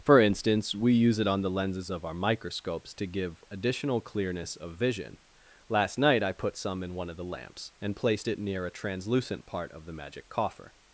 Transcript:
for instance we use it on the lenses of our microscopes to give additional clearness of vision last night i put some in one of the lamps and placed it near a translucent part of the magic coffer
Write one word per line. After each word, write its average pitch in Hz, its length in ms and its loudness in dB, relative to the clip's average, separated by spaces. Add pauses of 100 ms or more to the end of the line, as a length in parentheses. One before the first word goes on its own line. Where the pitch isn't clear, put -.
for 143 160 10
instance 107 540 4
we 113 200 4
use 117 260 6
it 107 80 2
on 98 140 4
the 95 100 0
lenses 95 400 -2
of 85 120 -6
our 80 120 -6
microscopes 90 800 -4
to 104 100 -6
give 90 460 -6
additional 120 500 -2
clearness 90 540 -4
of 85 200 -12
vision 95 420 -4 (520)
last 104 280 0
night 127 260 4
i 95 80 0
put - 260 -4
some 95 240 -6
in 90 140 -8
one 90 140 -6
of 82 80 -12
the 87 60 -10
lamps 73 560 -12
and 104 160 -4
placed 110 320 0
it 113 140 -2
near 95 260 -4
a 87 40 -4
translucent 101 720 -4
part 87 280 -8
of 80 120 -14
the 82 80 -12
magic 71 380 -14
coffer - 440 -4 (200)